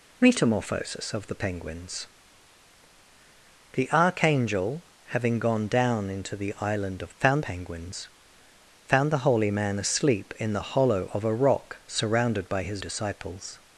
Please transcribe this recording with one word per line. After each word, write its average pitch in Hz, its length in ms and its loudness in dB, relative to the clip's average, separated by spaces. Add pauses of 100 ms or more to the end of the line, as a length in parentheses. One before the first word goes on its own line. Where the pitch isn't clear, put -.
(180)
METAMORPHOSIS - 920 2
OF 101 140 -6
THE 104 80 -8
PENGUINS 87 720 -8 (1700)
The 131 180 0
archangel, 147 880 2 (280)
having 120 280 0
gone 110 300 0
down 117 420 2
into 98 260 -6
the 101 200 -6
Island 101 480 -4
of 87 140 -12
found 139 260 2
Penguins, 90 720 -8 (760)
found 139 260 4
the 139 160 2
holy 110 220 4
man 101 280 0
asleep 101 600 0
in 107 160 -2
the 95 180 -6
hollow 110 400 2
of 104 120 -4
a 110 100 0
rock 127 520 0
surrounded 113 600 0
by 98 140 -2
his 101 200 -6
disciples. 95 840 -8 (180)